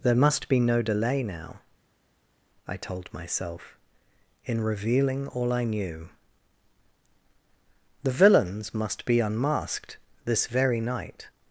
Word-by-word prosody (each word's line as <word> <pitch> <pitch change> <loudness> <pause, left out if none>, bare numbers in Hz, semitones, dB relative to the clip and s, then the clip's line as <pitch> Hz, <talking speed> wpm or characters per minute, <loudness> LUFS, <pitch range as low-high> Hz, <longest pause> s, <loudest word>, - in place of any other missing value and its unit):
There 120 -1 +4
must 145 +4 +4
be 130 -2 +4
no 120 -1 +3
delay 115 +5 0
now, 85 -9 -9 1.1
I - - -6
told 90 0 -9
myself, 85 0 -6 0.7
in 115 -2 -2
revealing 125 +6 0
all 125 0 -2
I 125 -1 0
knew. 90 -7 -5 1.9
The 135 - +1
villains 110 - +5
must 110 -1 -3
be 120 -1 +3
unmasked 120 +7 -2 0.3
this 115 -2 +2
very 125 -1 +1
night. 120 +1 -6
115 Hz, 115 wpm, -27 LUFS, 105-125 Hz, 1.9 s, villains